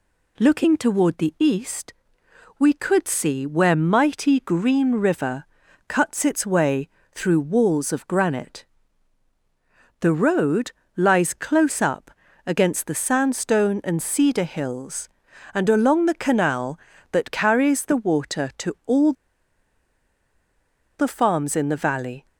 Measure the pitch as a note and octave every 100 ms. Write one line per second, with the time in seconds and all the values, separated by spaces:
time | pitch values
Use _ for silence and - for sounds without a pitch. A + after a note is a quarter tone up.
0 | _ _ _ - A#3+ D4+ E4+ D#4 A#3+ G3
1 | F3 - D#3 _ D#4 G3 B3+ - - _
2 | _ _ _ _ - _ D4 C#4+ - G4
3 | - - D#3+ C3+ C#3 D3+ F3+ D#3+ D#3+ A3
4 | D4 - C#4+ C4+ - E3+ A#3 C4+ C4 A#3
5 | G3 E3+ C3 C3 - _ _ _ _ -
6 | - - D4 - G#3+ F3+ D3 C3+ C#3+ _
7 | _ - F#3+ E3 C#3+ A3+ A3 D3+ C#3+ D3
8 | - F3+ F#3 C3 - - _ _ _ _
9 | _ _ _ _ _ _ _ _ _ _
10 | F3 D#3 C4 F4 D3+ E3+ B3 _ _ -
11 | F#3+ F#3 F3 - - D#4 D4+ - E3 -
12 | - _ _ _ - F3+ F#3 - - -
13 | - B3+ C4+ A#3+ - A3 G#3 G3+ - E3
14 | - - C#4+ B3 F3 - C3+ B2 C3+ -
15 | - _ _ - - G3 F#3+ A3 A#3+ D#4+
16 | E4+ E4 - A#3 E3 B2+ B2+ D3+ _ -
17 | _ F3+ - - G#3+ A#3 C#4 C#4 - C#4
18 | G3+ D3+ C#3+ - C3+ - F3 - - C4
19 | D4+ C4+ _ _ _ _ _ _ _ _
20 | _ _ _ _ _ _ _ _ _ -
21 | C#4 - A3+ E3 C#3+ E3 C#3+ D3 D#3 C3+
22 | B2+ B2+ _